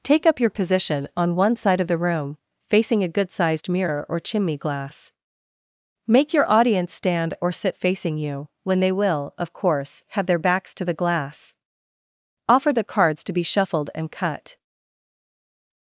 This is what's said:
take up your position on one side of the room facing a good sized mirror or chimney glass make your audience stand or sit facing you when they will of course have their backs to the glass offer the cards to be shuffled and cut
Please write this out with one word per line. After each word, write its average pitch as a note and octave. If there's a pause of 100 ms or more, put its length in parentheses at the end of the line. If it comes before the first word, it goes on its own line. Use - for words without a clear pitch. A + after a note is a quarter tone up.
take D4+
up D#4+
your A#3
position E3+
on F3
one G3+
side F#3+
of F3
the E3+
room E3 (280)
facing G#3+
a E3+
good F#3+
sized D#3+
mirror E3+
or E3+
chimney F3+
glass C#3 (960)
make B3+
your D#4
audience G#3+
stand E3+
or F3+
sit -
facing F3+
you D3 (140)
when F#3
they F#3
will F#3
of -
course D3
have G3
their F3
backs F3+
to F3+
the E3+
glass E3 (960)
offer C4+
the A#3+
cards E3
to -
be F3
shuffled F3
and D#3+
cut - (1200)